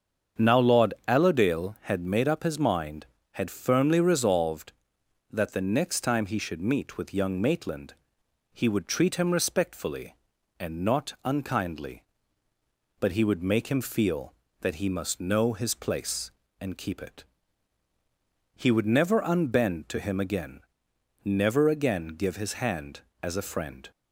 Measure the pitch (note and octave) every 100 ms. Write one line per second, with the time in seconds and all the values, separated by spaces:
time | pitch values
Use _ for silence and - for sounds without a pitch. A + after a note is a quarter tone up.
0 | _ _ _ - A2+ B2 B2 A#2+ A2 -
1 | - B2+ F3+ C#3+ G2 E2 F#2 A2 - F#2
2 | F2 G#2 C3 D#3 E3+ D3 C3+ F2 D2+ D2+
3 | - _ _ - F#2+ - - B2+ C#3+ E3
4 | F3 D#3+ A#2+ F2+ E2 D#2 - _ _ _
5 | _ _ _ G#2+ G2+ G2+ F#2+ A#2 F3 -
6 | - A#2 G2+ G#2+ - E2 G2 C3+ E2 -
7 | F2+ F#2+ F#2+ F#2+ A#2 E3+ - D2 C#2+ -
8 | _ _ _ _ _ - A#2+ G2+ - -
9 | D#3+ - F3 F3 - - E3+ - E3 C2
10 | - _ _ _ _ _ F2 E2 F#2+ C#3
11 | - - B2+ C#3+ C3+ B2 F2+ D2 C#2 -
12 | _ _ _ _ _ _ _ _ _ _
13 | G2+ F#2 G#2+ F#2 F#2 A2 - C#3 - -
14 | G2+ D2+ C2 _ _ _ F#2+ D#2+ G2 F2+
15 | E2 - F2+ G#2+ A#2 G#2+ A#2+ - - D#2+
16 | - - - _ _ _ G2 F2 - F2+
17 | E2+ - - _ _ _ _ _ _ _
18 | _ _ _ _ _ _ C3 A2 G#2+ B2
19 | F3 A3 - F3 D3+ A#2+ A2 E2+ - F2+
20 | G2+ F#2+ F#2+ G2 D2 C2+ _ _ _ _
21 | _ _ G2+ G2 G#2 B2+ D3+ D3+ C#3 F#2
22 | D#2+ D#2+ G2 F#2 E2+ - B2 E2+ C#2+ C#2+
23 | _ _ F2+ F2+ - - D2+ C2 - _
24 | _